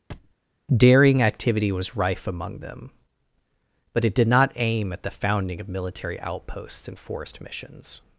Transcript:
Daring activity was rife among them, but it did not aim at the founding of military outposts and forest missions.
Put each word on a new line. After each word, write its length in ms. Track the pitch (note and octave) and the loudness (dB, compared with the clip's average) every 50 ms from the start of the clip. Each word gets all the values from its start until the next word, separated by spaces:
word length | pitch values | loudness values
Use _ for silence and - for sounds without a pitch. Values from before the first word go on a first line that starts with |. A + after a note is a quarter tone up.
| _ _ - - _ _ _ _ _ _ _ _ _ - B2+ | _ _ -18 -18 _ _ _ _ _ _ _ _ _ 0 4
Daring 460 | G#2+ B2+ B2+ B2+ C3+ C#3+ C#3 C3+ C3 | 8 8 8 10 8 8 6 6 4
activity 520 | A#2+ A2 - - - B2 A2 G#2+ G#2+ G2+ | 2 2 0 0 -2 0 0 2 0 0
was 240 | F#2+ F2+ F2+ - - | 0 -2 -4 -6 -4
rife 320 | A2+ F#2 F#2 F#2 - - - | -2 -2 -2 -2 -4 -6 -8
among 300 | F2+ E2+ E2+ G2 G#2 - | -8 -6 -8 -10 -10 -12
them, 340 | - - F2+ - - C3+ _ _ _ _ _ _ _ _ _ _ _ _ _ _ _ _ _ _ _ _ | -12 -12 -14 -14 -18 -20 _ _ _ _ _ _ _ _ _ _ _ _ _ _ _ _ _ _ _ _
but 120 | _ A#2+ A2+ | _ 0 0
it 100 | A2+ G#2 | 2 2
did 140 | B2 A#2 A2+ | 2 4 4
not 240 | A#2+ B2+ C#3 C3+ - | 6 4 4 2 0
aim 380 | - A#2+ A2+ A2+ A2+ G#2 F#2+ | -4 -2 -2 -2 -2 -4 -4
at 100 | F2+ - | -8 -8
the 80 | - G2 | -8 -10
founding 500 | - - - G2+ G#2 G2+ F#2+ F#2 F2+ E2+ | -8 -4 -2 -2 0 0 -2 -4 -6 -8
of 80 | G2+ G2 | -8 -8
military 520 | F#2 F#2+ F#2 F#2 - - - F2 E2+ - | -6 -6 -6 -6 -8 -8 -8 -8 -8 -8
outposts 680 | - F2+ F2 F#2 - - - G2 G2+ - - - - | -8 -8 -8 -8 -8 -10 -10 -10 -8 -8 -8 -8 -8
and 100 | - F#2+ | -10 -14
forest 440 | F2+ - - G#2+ D#2+ D2+ - - - | -14 -12 -10 -10 -8 -8 -10 -10 -12
missions. 600 | - - - - - - - - - - - - _ _ _ | -14 -12 -12 -12 -14 -14 -18 -16 -14 -14 -14 -14 _ _ _